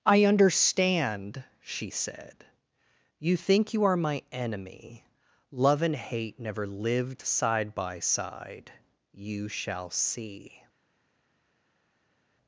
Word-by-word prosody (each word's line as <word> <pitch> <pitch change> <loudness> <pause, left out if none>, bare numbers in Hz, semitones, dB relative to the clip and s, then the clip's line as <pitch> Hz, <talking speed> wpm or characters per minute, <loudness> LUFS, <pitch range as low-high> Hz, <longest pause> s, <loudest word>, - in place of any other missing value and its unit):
"I 205 0 +8
understand!" 180 - +4 0.2
she - - -7
said. - - -6 0.7
"You 175 +4 +1
think 200 +5 +3
you 215 -2 +1
are 190 -2 +4
my 150 -4 -2
enemy. 115 -1 -9 0.5
Love 140 +4 +3
and 165 -2 +1
hate 115 -6 -7
never 105 -3 -5
lived 120 +6 -3
side 110 -2 0
by 90 -1 -5
side. - - -3 0.4
You 105 +1 -8
shall 90 -4 -6
see!" 105 -1 -3
120 Hz, 100 wpm, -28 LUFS, 105-165 Hz, 0.7 s, I